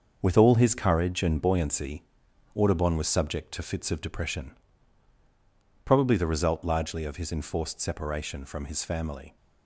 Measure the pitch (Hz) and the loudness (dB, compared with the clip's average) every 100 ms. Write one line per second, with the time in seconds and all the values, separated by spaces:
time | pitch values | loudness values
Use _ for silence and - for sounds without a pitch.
0 | _ _ 95 107 113 117 120 - 98 82 | _ _ 2 6 8 8 4 2 2 2
1 | 90 90 87 78 92 92 76 - 71 73 | 0 0 0 2 2 2 0 -4 -6 -10
2 | _ _ _ _ _ 107 104 87 87 80 | _ _ _ _ _ 0 2 4 2 0
3 | - 90 76 82 - - - 90 - 82 | 0 -2 -2 -6 -8 -12 -8 -8 -6 -6
4 | - - 80 - 69 - _ _ _ _ | -6 -6 -6 -6 -10 -18 _ _ _ _
5 | _ _ _ _ _ _ _ _ - 135 | _ _ _ _ _ _ _ _ 2 4
6 | 131 101 82 80 82 80 85 80 80 82 | 6 2 2 2 2 0 0 -2 -2 -6
7 | 76 71 80 80 - 85 80 - - - | -8 -8 -6 -6 -4 -4 -4 -6 -6 -4
8 | 76 76 73 71 67 78 71 78 - 82 | -4 -6 -6 -10 -10 -8 -8 -8 -6 -4
9 | 80 69 - _ _ _ | -4 -8 -14 _ _ _